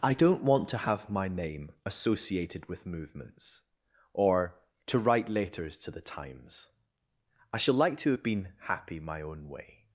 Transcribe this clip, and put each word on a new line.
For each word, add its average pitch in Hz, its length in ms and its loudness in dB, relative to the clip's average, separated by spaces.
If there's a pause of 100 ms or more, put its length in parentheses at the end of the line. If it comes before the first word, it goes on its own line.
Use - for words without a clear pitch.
"I 135 100 4
don't 170 300 6
want 135 260 4
to 120 100 -2
have 107 300 -2
my 98 180 -2
name 78 440 -6 (140)
associated 98 800 2
with - 180 -10
'movements,' 78 760 -10 (520)
or 90 460 2 (280)
to - 100 2
write 117 320 4
letters 92 500 -4
to - 120 -8
The - 100 -12
Times. 65 720 -10 (840)
I 113 40 -4
shall 127 180 4
like 151 240 2
to 143 140 2
have 127 120 0
been 101 380 -2
happy 85 400 -6
my 78 220 -8
own 76 260 -10
way." - 280 -16 (180)